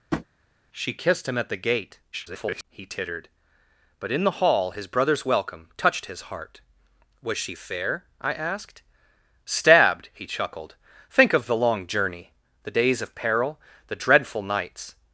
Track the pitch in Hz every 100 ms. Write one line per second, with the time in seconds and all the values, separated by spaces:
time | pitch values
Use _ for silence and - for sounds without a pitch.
0 | _ - - _ _ _ _ - - -
1 | 170 - - 123 113 98 107 120 90 -
2 | _ - - - 107 92 - - 95 -
3 | 87 85 - _ _ _ _ _ _ _
4 | 196 196 196 - 180 113 92 101 95 123
5 | 139 143 131 117 - 80 82 - - -
6 | - 90 - 92 78 - _ _ _ _
7 | _ _ 113 104 - 87 - 92 95 165
8 | _ _ 135 147 160 202 - - _ _
9 | _ _ _ _ - - 156 160 107 85
10 | - - 95 - 98 82 78 - _ -
11 | - - 262 156 120 113 120 107 90 107
12 | 95 87 85 _ _ _ 107 110 127 120
13 | 110 - 117 113 131 156 - - _ 107
14 | - 143 131 110 98 101 90 - - -
15 | _